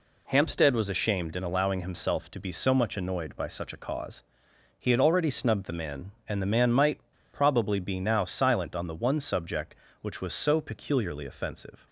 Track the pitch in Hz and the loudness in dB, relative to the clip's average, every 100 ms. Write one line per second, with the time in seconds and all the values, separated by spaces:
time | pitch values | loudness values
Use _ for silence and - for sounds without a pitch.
0 | _ _ - 135 151 - 147 120 101 92 | _ _ 0 2 2 4 6 6 0 0
1 | - 95 82 90 90 92 98 95 87 90 | 0 0 0 -2 0 0 2 0 0 0
2 | - 85 - 98 95 - 131 131 120 - | 2 0 -4 -8 -4 0 2 4 2 -2
3 | 92 92 78 - 76 - 85 - - 67 | -2 -2 -4 -6 -2 -2 -4 -8 -6 -6
4 | - - _ _ _ _ _ _ 123 120 | -6 -12 _ _ _ _ _ _ 2 4
5 | 147 180 160 - 120 107 95 85 78 69 | 4 4 2 0 2 0 0 -6 -6 -6
6 | 92 - - 101 98 113 123 123 151 - | -10 -16 -6 -2 0 2 4 4 2 -2
7 | _ _ _ - 143 127 104 101 90 92 | _ _ _ 0 2 2 2 -2 -2 -2
8 | 98 110 90 - 131 110 82 87 90 80 | 0 0 0 0 2 2 -2 -4 -6 -2
9 | 117 151 - 92 85 82 76 - - _ | -2 0 0 -2 -2 -6 -6 -16 -20 _
10 | 107 - 90 - - 156 151 104 - 139 | -10 -6 -4 0 2 0 -2 -12 0 0
11 | 95 73 69 - 80 76 - - _ | 0 -4 -8 -6 -6 -6 -14 -18 _